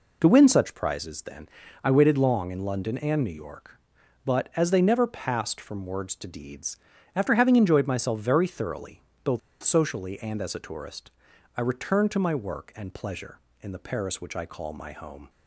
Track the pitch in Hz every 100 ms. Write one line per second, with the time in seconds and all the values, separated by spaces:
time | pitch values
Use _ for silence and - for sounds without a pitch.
0 | _ _ 160 254 277 151 - - 78 73
1 | 80 76 - 73 80 - - - 135 135
2 | 147 139 135 117 90 90 98 98 98 127
3 | 151 151 113 78 73 - - _ _ _
4 | _ _ 135 127 - - 175 185 185 240
5 | 240 - - 120 - - - 101 92 95
6 | 95 - 95 80 71 71 - - _ _
7 | _ 185 196 226 247 247 196 151 135 127
8 | - 110 104 147 180 - 98 73 71 -
9 | _ _ - 120 _ _ - 165 151 104
10 | 92 98 110 107 90 87 - 80 71 -
11 | - _ _ _ _ - 120 123 - 196
12 | 208 202 180 151 101 71 - - 98 -
13 | 104 87 80 - _ _ 104 90 - 120
14 | 95 - 87 90 85 - 78 76 76 73
15 | 76 71 73 _